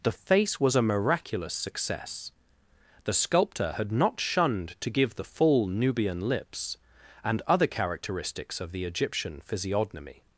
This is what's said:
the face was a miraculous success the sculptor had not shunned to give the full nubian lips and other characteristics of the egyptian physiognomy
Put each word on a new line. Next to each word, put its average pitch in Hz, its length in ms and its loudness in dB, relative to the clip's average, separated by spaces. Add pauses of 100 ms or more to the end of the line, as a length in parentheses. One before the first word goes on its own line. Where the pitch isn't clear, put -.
the 151 80 2
face - 480 2
was 131 160 4
a 131 60 6
miraculous 107 720 0
success - 760 -8 (720)
the - 100 -2
sculptor - 640 2
had 104 140 -2
not 175 280 2
shunned 113 600 0
to - 80 -4
give 131 260 0
the 92 80 -8
full 135 460 4
nubian 104 640 0
lips - 480 -6 (480)
and 110 220 0
other 175 200 4
characteristics 87 920 -4
of 87 100 -6
the 92 140 -4
egyptian 85 600 -4
physiognomy 95 800 -4 (140)